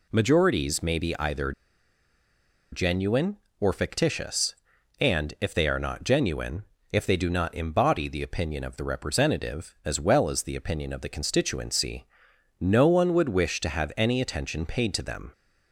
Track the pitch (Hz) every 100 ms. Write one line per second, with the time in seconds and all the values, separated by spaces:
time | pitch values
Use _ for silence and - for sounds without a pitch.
0 | _ 110 110 160 185 101 69 78 85 82
1 | 82 76 76 73 67 69 _ _ _ _
2 | _ _ _ _ _ _ _ - 90 90
3 | 98 120 180 208 _ _ 101 - 87 -
4 | 165 - - - - - _ _ _ _
5 | 143 80 76 - 98 - 76 67 71 64
6 | - 135 110 69 60 85 - _ _ 104
7 | - 92 90 90 82 - 82 78 139 101
8 | 71 76 71 - 82 73 65 - 69 67
9 | 73 - 147 92 58 73 - _ - 71
10 | 80 143 87 67 - 67 - 78 69 67
11 | 71 - - 175 - 67 58 - 60 60
12 | _ _ _ _ _ _ 90 110 151 175
13 | 180 170 151 92 82 - 80 78 76 -
14 | 113 127 127 - 69 76 80 - 117 -
15 | 85 52 55 _ _ _ _